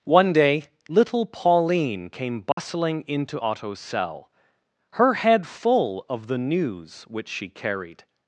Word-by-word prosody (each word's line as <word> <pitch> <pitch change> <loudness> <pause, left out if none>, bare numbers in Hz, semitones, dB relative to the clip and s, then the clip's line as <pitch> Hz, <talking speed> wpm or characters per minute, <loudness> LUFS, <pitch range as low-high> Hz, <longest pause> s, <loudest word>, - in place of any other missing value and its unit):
One 180 +3 +6
day 150 -1 +5 0.3
little 230 +5 +3
Pauline 165 - +1
came 120 0 -6
bustling 160 - -3
into 145 -2 -4
Otto's 110 -3 -5
cell, - - -6 0.6
her 250 +2 +4
head 225 -5 +4
full 230 - 0
of 115 -4 -7
the 130 0 -2
news 125 - -4
which 110 -1 -8
she 100 - -7
carried. 95 -2 -7
145 Hz, 130 wpm, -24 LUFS, 110-175 Hz, 0.6 s, One